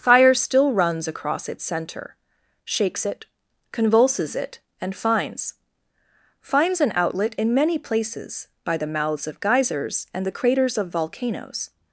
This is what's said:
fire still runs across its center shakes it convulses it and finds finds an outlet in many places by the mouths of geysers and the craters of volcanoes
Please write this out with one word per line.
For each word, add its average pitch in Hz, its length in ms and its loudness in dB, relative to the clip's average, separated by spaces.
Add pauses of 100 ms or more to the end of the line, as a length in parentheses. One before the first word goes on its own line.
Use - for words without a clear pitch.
fire 254 320 8
still 269 380 2
runs 170 360 0
across 147 400 -6
its - 160 -8
center - 520 -8 (500)
shakes - 400 -2
it - 220 -6 (440)
convulses 226 640 4
it - 240 -6 (220)
and 190 140 -6
finds 180 580 -2 (880)
finds 339 400 0
an 254 140 2
outlet 190 420 0
in 220 160 0
many 302 240 2
places - 720 -4 (160)
by 165 140 -2
the 151 100 -4
mouths 151 400 -2
of 151 140 -10
geysers 202 760 0
and 190 100 -2
the 185 60 -2
craters 254 480 2
of 185 100 -2
volcanoes 165 840 -4 (220)